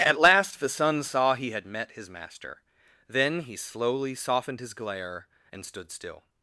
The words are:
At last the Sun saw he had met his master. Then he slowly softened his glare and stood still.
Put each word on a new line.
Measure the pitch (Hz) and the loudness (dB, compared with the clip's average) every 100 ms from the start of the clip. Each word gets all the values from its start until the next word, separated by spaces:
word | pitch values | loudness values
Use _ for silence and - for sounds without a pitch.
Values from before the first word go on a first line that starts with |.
At | 151 147 | 4 8
last | 165 190 196 - | 8 8 4 -4
the | 139 | -4
Sun | - 156 151 | 2 2 2
saw | 135 135 131 | 0 2 2
he | 127 127 | 2 -2
had | 107 95 | -6 -8
met | 107 113 | -8 -8
his | - 92 | -12 -14
master. | 87 82 - 67 - _ _ _ _ _ | -14 -14 -14 -16 -16 _ _ _ _ _
Then | 127 139 170 | 0 2 0
he | 131 | -6
slowly | 98 - 110 120 131 135 | -12 -10 -2 0 0 -4
softened | 127 - 127 123 127 | -6 0 0 -2 -10
his | 123 | -12
glare | - 107 95 90 90 - _ _ | -8 -8 -6 -8 -10 -14 _ _
and | 98 | -16
stood | 95 98 85 | -14 -14 -14
still. | - 90 78 _ _ | -12 -12 -14 _ _